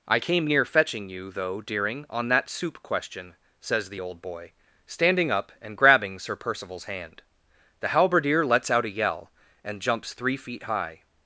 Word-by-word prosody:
I 110 +1 +4
came 170 +6 +1
near 145 -2 +4
fetching 125 -11 +1
you, 95 +1 -11
though, 95 +2 -5
Deering, 110 +7 -3
on 120 +1 -4
that 125 +2 +3
soup 170 -3 -7
question,' 90 -2 -6 0.3
says 105 -4 -2
the 100 -1 -10
old 90 -2 -9
boy, 85 -2 -12 0.3
standing 175 -2 +2
up 100 -2 -1
and 105 -2 -13
grabbing 105 -8 +7
Sir - - -6
Percival's 90 -1 -8
hand. 90 -5 -10 0.6
"The - - -2
halberdier 165 -3 +4
lets 120 -1 +2
out 120 0 +3
a - - -3
yell 105 +2 -3 0.3
and 105 -1 -9
jumps 115 0 -2
three 130 +2 -2
feet 125 -3 -11
high. - - -5
115 Hz, 175 wpm, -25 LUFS, 95-140 Hz, 0.6 s, grabbing